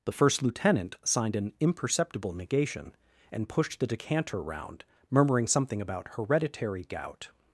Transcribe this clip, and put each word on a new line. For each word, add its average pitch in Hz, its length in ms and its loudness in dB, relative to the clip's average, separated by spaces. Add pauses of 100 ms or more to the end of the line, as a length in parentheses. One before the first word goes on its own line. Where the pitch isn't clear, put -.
The 110 60 0
First - 300 4
Lieutenant 120 640 2
signed 113 320 0
an 104 240 -2
imperceptible 151 720 0
negation 90 640 -2 (360)
and 110 180 -4
pushed - 300 -2
the 127 80 0
decanter 113 540 -4
round, 78 440 -10 (240)
murmuring 127 380 6
something 120 340 0
about 92 340 -6
hereditary 113 680 -2
gout. 73 460 -12 (240)